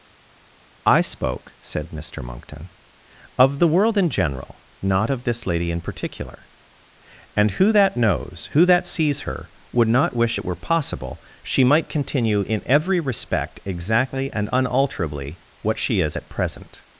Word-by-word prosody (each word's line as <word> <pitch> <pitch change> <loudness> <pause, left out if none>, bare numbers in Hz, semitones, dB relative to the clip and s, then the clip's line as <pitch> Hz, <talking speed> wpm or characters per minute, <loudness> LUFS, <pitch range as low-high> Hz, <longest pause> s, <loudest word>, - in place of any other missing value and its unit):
"I - - +6
spoke," - - -1
said 75 +2 -5
Mister 80 0 -6
Monckton, 75 +7 -12 0.7
"of 135 +2 +4
the 175 - +5
world 200 +6 +3
in 180 -3 +3
general, 80 - -3 0.2
not 95 +5 +1
of 130 -2 -3
this 120 -1 -1
lady 85 -1 -1
in 85 0 -3
particular; - - -8 0.9
and 105 0 +4
who 195 +4 +3
that 200 - +4
knows, 110 -7 -1
who 160 +4 +6
that 180 -1 +4
sees 155 -5 +2
her, - - -7 0.2
would 120 -2 +3
not 125 +1 +2
wish 115 -1 +1
it - - -5
were 90 - -2
possible 160 - -2 0.2
she 130 - +2
might 150 +6 +3
continue 120 -8 0
in 105 +2 -2
every 165 +8 +2
respect 130 -7 -2
exactly 110 +9 0
and 105 -1 -2
unalterably 95 - -1 0.2
what - - -1
she - - +1
is - - 0
at - - -6
present?" - - -5
120 Hz, 155 wpm, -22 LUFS, 90-145 Hz, 0.9 s, I